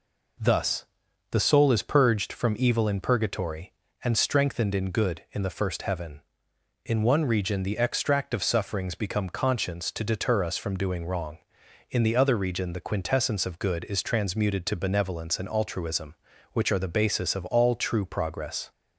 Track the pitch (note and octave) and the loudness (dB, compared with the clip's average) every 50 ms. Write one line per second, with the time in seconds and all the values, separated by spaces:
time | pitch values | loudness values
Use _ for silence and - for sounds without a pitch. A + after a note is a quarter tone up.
0 | _ _ _ _ _ _ _ - A2 A#2+ A2 E2+ - - - - - _ _ _ | _ _ _ _ _ _ _ 0 2 4 4 4 2 -2 -4 -6 -8 _ _ _
1 | _ _ _ _ _ _ - G#2+ - - - C#3+ D3 C#3 B2 G#2 - - - D3 | _ _ _ _ _ _ 0 0 2 4 6 6 6 6 4 2 0 2 4 4
2 | C3 A#2+ A2+ G#2 - - - - - A2+ G#2+ - B2+ B2 A2+ A#2 A2 G#2 G2+ G2 | 6 6 4 2 -2 -8 -6 -2 -2 -2 0 2 2 2 2 2 2 0 0 -2
3 | - - B2+ A2+ A2 G2+ - - F#2 E2 D#2 D#2 F2 - _ _ _ _ _ _ | 0 0 2 2 2 -2 -2 -4 -4 -4 -6 -8 -12 -14 _ _ _ _ _ _
4 | - A#2+ A#2 - - - - C#3+ C#3 C#3 - - A2 G2+ F#2+ G2 F#2+ F#2+ F2+ A2+ | -2 0 0 0 0 2 2 2 2 2 0 0 0 0 0 0 -2 0 0 0
5 | G#2+ F#2 E2 - - _ - G#2 G2 F#2 - - G#2+ F#2+ - - - - F#2+ E2+ | 0 0 -2 -4 -10 _ -4 -2 -2 -2 -2 -2 -2 -2 -2 -4 -4 -4 -4 -4
6 | F2 D#2+ D#2 D2+ _ _ _ _ _ _ _ _ _ _ _ _ _ - A#2 A2 | -6 -10 -12 -16 _ _ _ _ _ _ _ _ _ _ _ _ _ -2 0 2
7 | G#2+ A2+ C#3 E3 D#3 B2+ A#2 G#2+ G2 - G#2 G2 F#2+ G2 G#2 - A#2+ A#2+ - - | 4 4 4 4 2 2 2 0 2 0 -2 0 0 -2 0 0 0 -2 -2 -4
8 | - - C#3+ C#3 - _ - G2+ - - - A2+ G2+ - - G2 F#2 F2+ - _ | 0 2 0 0 0 _ -4 -4 -2 0 0 0 0 0 -4 -2 -2 -4 -4 _
9 | G#2+ F#2+ - G#2+ F#2+ F2+ - - - C3 B2+ - - - E2+ E2+ - - - - | -6 -2 -2 -2 -2 -2 -4 -2 0 0 0 0 -2 -6 -6 -6 -8 -8 -6 -4
10 | G#2+ G#2 A2 - - - A#2+ G#2 F2+ E2 - - - G#2 F#2+ F2+ G2 F#2+ F2+ F2 | -2 -2 -2 -2 0 0 2 2 0 -2 -4 -4 -4 -4 -2 0 0 -2 -2 -2
11 | E2+ E2+ F#2 F2 E2 D2+ D#2 - _ _ _ _ _ - - _ _ _ - B2 | -2 -2 -4 -4 -4 -6 -10 -14 _ _ _ _ _ -20 -20 _ _ _ 0 2
12 | A2+ A2 A2+ A#2+ C3+ C3+ B2 G#2 F#2+ F#2 F2 F#2+ F#2 F2+ E2+ F2+ _ - A2 G2+ | 2 4 4 4 4 4 4 2 2 0 0 -2 -2 -2 -4 -6 _ -2 -4 -2
13 | - - - C3 - - A2 F#2+ - F#2+ E2+ _ - G2 F2 E2+ - - G2+ - | 0 0 0 0 2 0 -2 -2 -2 -4 -4 _ -2 -2 -2 -2 -4 -4 -4 -4
14 | - - - A2 G#2 F#2 F#2+ A2 G#2+ G#2 G2 F#2+ F2+ - G#2+ E2+ F#2+ F#2 F#2+ G#2 | -2 0 0 0 0 0 0 0 2 2 2 0 -2 -2 -2 -2 0 0 2 2
15 | G2 G2 F2+ E2 E2 D#2+ - - F#2+ - - A2 A2 - - F#2 E2+ E2 D#2+ - | 0 0 -2 -6 -4 -4 -4 -4 -4 -2 -2 -2 -2 -2 -4 -4 -4 -2 -4 -4
16 | D#2+ C#2+ - _ _ _ - - _ _ _ A2+ G#2+ - G#2+ F#2 F#2 F2 E2+ A2 | -6 -8 -14 _ _ _ -20 -20 _ _ _ -2 0 2 0 0 0 0 0 2
17 | G#2+ G#2 - - F#2+ - - F#2+ F2+ - A#2+ A#2+ A#2+ B2 A#2+ - - - - A2 | 2 2 0 -2 -2 -2 -4 -4 -4 0 2 4 4 4 2 0 -2 0 0 0
18 | G2 - - G2+ E2+ D#2+ D#2 D#2+ D#2 - - - - - _ _ _ _ _ | 0 0 -2 -4 -2 -2 -4 -6 -8 -8 -8 -10 -12 -12 _ _ _ _ _